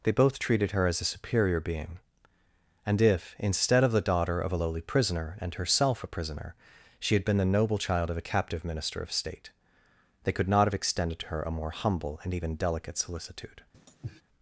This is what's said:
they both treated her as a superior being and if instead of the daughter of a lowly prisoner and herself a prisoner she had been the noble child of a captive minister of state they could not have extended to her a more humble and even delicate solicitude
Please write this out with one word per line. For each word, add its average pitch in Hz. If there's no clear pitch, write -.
they 110
both 135
treated 104
her 92
as 87
a 87
superior 95
being 80
and 104
if 104
instead 123
of 127
the 110
daughter 87
of 85
a 90
lowly 82
prisoner 90
and 87
herself 123
a -
prisoner 78
she -
had 95
been 104
the 98
noble 104
child 87
of 85
a 85
captive 87
minister 85
of 85
state -
they 95
could 92
not 101
have 98
extended 85
to -
her 80
a 82
more 78
humble 78
and 92
even 85
delicate 85
solicitude -